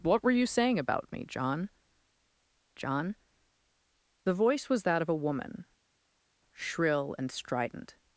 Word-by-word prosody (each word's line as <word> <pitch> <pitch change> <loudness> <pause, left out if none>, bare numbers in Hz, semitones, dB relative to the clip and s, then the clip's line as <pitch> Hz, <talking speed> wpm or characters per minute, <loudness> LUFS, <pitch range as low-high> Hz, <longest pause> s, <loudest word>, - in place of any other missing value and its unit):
"What 175 +8 +4
were 250 - +6
you 250 0 +5
saying 240 0 +3
about 140 - -2
me, - - -8
John 135 +9 -3 1.0
John?" 145 +9 -3 1.1
The 190 - +4
voice 240 +10 +3
was 250 -6 +2
that 170 -2 +3
of 165 - -2
a 165 - +3
woman, 150 -3 -4 0.9
shrill 150 -4 0
and 130 0 -4
strident. 125 -2 -5
165 Hz, 130 wpm, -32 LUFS, 140-230 Hz, 1.1 s, were